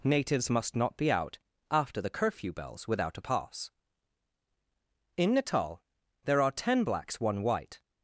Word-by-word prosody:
Natives 140 -2 +3
must 115 0 +1
not 120 +1 +1
be 150 0 +3
out - - 0 0.3
after 150 -8 +2
the 100 - -4
curfew 205 - -1
bells 70 -4 -10
without - - -1
a - - -9
pass. - - -3 1.5
In 180 +7 +4
Natal 270 0 +1 0.4
there 140 0 +5
are 135 - +5
ten 240 - +2
blacks 205 - -3
one 105 -3 0
white. 120 0 -1
135 Hz, 150 wpm, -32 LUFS, 115-155 Hz, 1.5 s, there